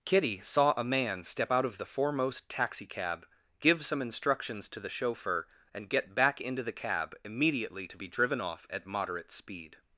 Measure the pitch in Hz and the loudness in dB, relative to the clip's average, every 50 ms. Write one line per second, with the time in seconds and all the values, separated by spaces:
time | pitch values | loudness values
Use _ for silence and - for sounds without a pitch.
0 | _ - 185 196 170 117 101 92 - - - 147 143 147 - - 117 123 135 135 | _ 4 4 4 4 4 -2 -4 -8 2 4 6 6 6 4 2 0 0 2 2
1 | 131 110 95 92 87 - - - 117 - 127 127 131 123 107 - 95 - - - | 2 0 -2 -4 -6 -8 -2 -2 0 2 2 2 2 2 -2 -4 -8 -6 0 0
2 | 139 147 147 135 131 131 123 - _ _ - - 123 - - - 107 - - 104 | 0 0 2 0 0 0 -2 -6 _ _ -2 -2 -2 -2 -2 -10 -12 -10 -6 -4
3 | 92 87 85 85 - _ _ _ _ _ _ _ - 151 170 160 143 - 151 143 | -2 -2 -4 -4 -8 _ _ _ _ _ _ _ 4 4 4 4 0 -4 -2 -2
4 | 131 117 107 - - 143 135 - - - 117 104 98 - - 110 98 95 - - | -2 -4 -6 -2 2 2 2 2 0 -6 -6 -8 -8 -10 -10 -8 -8 -8 -4 -2
5 | 131 120 117 - - 98 90 85 - _ _ _ _ _ - 104 107 95 131 131 | -2 -2 -2 -2 -2 -2 0 0 -2 _ _ _ _ _ -12 -12 -6 0 0 0
6 | - - - 127 131 139 - - - 123 131 135 117 113 - - - 113 95 85 | 0 0 2 4 4 4 4 0 -4 -4 -2 -2 -2 -4 -6 -4 -2 0 0 0
7 | 80 80 - - - 104 107 120 147 160 147 123 107 - 85 95 95 85 - 85 | -2 -4 -6 -14 -12 -8 -2 2 2 2 2 0 -4 -4 -6 -10 -10 -10 -10 -12
8 | 95 87 - - 120 123 143 123 98 87 82 - - - - 98 - 92 98 101 | -10 -6 2 2 2 2 2 -2 -2 -4 -4 -6 -10 -8 -8 -8 -6 -4 -2 -2
9 | 95 90 90 85 82 - - - - - 98 87 80 78 - - _ _ _ | -2 -2 -4 -6 -8 -8 -12 -12 -12 -12 -12 -12 -14 -16 -20 -20 _ _ _